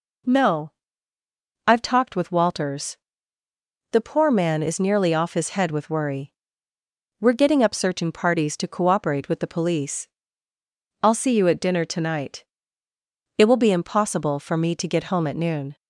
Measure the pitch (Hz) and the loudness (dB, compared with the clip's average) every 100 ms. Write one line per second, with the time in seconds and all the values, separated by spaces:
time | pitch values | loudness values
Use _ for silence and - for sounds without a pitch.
0 | _ _ 247 262 247 156 156 _ _ _ | _ _ 0 2 2 0 -6 _ _ _
1 | _ _ _ _ _ _ - 233 - 247 | _ _ _ _ _ _ 2 2 2 0
2 | 262 185 170 175 175 - 147 139 - - | 0 -4 -2 0 0 0 -6 -6 -10 -12
3 | _ _ _ _ _ _ _ _ _ 226 | _ _ _ _ _ _ _ _ _ -2
4 | - 302 311 220 170 156 156 165 190 208 | 0 0 2 2 2 0 -2 -2 0 2
5 | 180 160 165 170 160 202 175 151 - 156 | 2 0 -2 -4 -4 -2 -2 -2 -4 -4
6 | 147 139 139 _ _ _ _ _ _ _ | -4 -6 -10 _ _ _ _ _ _ _
7 | _ _ 220 240 285 294 220 - 190 180 | _ _ 0 4 2 4 2 0 -4 -2
8 | 170 - 175 170 151 - 180 - 175 202 | -6 -2 -2 0 -2 -4 -8 0 2 2
9 | 165 139 - 165 - 170 165 165 139 - | 0 -4 -4 -4 -4 -2 -2 -2 -4 -8
10 | - _ _ _ _ _ _ _ _ _ | -12 _ _ _ _ _ _ _ _ _
11 | 214 226 269 226 180 165 185 180 165 - | 0 2 2 4 4 2 0 -2 -2 -4
12 | 160 160 139 - _ _ _ _ _ _ | -4 -4 -8 -14 _ _ _ _ _ _
13 | _ _ _ - 214 240 226 180 - 214 | _ _ _ 2 4 6 4 2 0 -2
14 | 208 170 151 143 - 165 165 170 165 165 | 0 -2 -2 -4 -2 0 0 -2 -2 -2
15 | - 180 156 139 170 156 139 147 | 0 -2 -2 -2 -2 -2 -6 -12